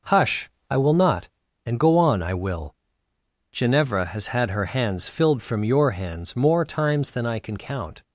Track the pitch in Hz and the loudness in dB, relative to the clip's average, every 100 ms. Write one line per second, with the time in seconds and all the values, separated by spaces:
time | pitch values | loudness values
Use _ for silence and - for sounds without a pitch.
0 | - 196 131 - - _ _ 135 139 165 | 4 2 4 -2 -8 _ _ 0 2 4
1 | 185 90 - _ _ _ - 117 156 165 | 2 0 -6 _ _ _ -6 2 4 4
2 | 165 104 85 92 95 85 78 _ _ _ | 4 2 0 -2 -2 -4 -8 _ _ _
3 | _ _ _ _ _ - 120 139 143 98 | _ _ _ _ _ -2 2 2 2 -2
4 | 90 104 - 123 117 104 92 131 113 92 | -2 -4 -4 -2 0 -2 -2 -2 -2 -2
5 | - - 160 135 - 110 107 139 143 95 | -6 0 2 2 -2 -2 2 2 2 0
6 | 92 82 85 120 143 170 160 - 151 147 | -6 -6 -6 0 2 2 -2 -2 0 0
7 | 135 127 117 113 - 104 - 139 82 - | -2 -2 -4 -4 -6 -8 -8 -8 -8 -12
8 | _ | _